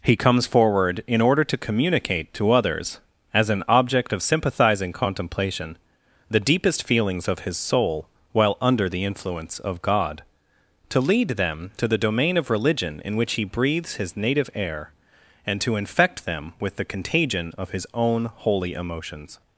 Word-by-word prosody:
He 120 - +6
comes 125 +1 +4
forward 100 -7 +3
in 115 -2 +2
order 135 +6 +5
to - - -2
communicate 110 - 0
to - - +1
others, - - +1 0.3
as 110 +1 +4
an 100 -3 -1
object 125 0 +4
of 100 -4 -2
sympathizing 110 - +2
contemplation, 95 -3 -4 0.5
the 110 - +3
deepest 160 - +2
feelings 100 -8 0
of - - -2
his - - -5
soul 80 -1 0 0.2
while 105 -2 +3
under 125 -7 +3
the 90 +1 -3
influence 90 -4 -6
of 95 -4 -7
God; 100 -7 0 0.7
to - - +2
lead 205 - +2
them 90 -2 -2
to 120 - 0
the 110 -1 0
domain 125 +11 +2
of 160 -7 0
religion 105 - 0
in 105 +2 -5
which 115 0 0
he 110 - -1
breathes 135 - -1
his 90 -4 -6
native 130 +7 0
air; 80 -8 -6 0.5
and 100 -1 -2
to 120 -3 0
infect 175 - +1
them 80 -1 -6
with 100 -1 -5
the - - -3
contagion 95 - -1
of 95 0 -8
his 95 -2 -5
own 115 0 0
holy 100 -5 -2
emotions. 80 -3 -10
105 Hz, 165 wpm, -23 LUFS, 90-125 Hz, 0.7 s, He